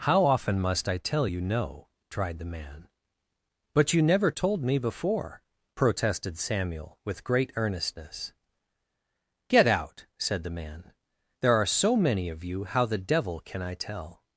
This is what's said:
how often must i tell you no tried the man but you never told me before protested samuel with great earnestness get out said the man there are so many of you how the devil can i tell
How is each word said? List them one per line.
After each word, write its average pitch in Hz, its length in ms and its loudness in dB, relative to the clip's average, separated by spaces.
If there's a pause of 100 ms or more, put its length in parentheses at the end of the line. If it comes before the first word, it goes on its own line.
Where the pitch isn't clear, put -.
how 175 200 4
often 120 380 2
must 92 260 0
i 92 100 -2
tell 147 300 -2
you 90 160 -2
no 92 480 -4 (220)
tried 87 280 -4
the 82 60 -10
man 80 460 -10 (840)
but 147 220 4
you 165 80 6
never 175 280 4
told 190 320 0
me 131 160 2
before 160 640 -4 (320)
protested 104 640 0
samuel 87 680 -4
with - 180 -6
great 127 320 0
earnestness 92 800 -6 (1120)
get 226 180 6
out 90 380 0 (140)
said 90 260 -2
the 85 60 -6
man 82 420 -10 (500)
there 123 120 4
are 107 140 4
so 226 280 2
many 110 340 2
of 80 140 -8
you 90 200 -4
how 123 240 0
the 110 100 -2
devil 92 420 -2
can - 220 -10
i 90 140 -6
tell 87 480 -12 (140)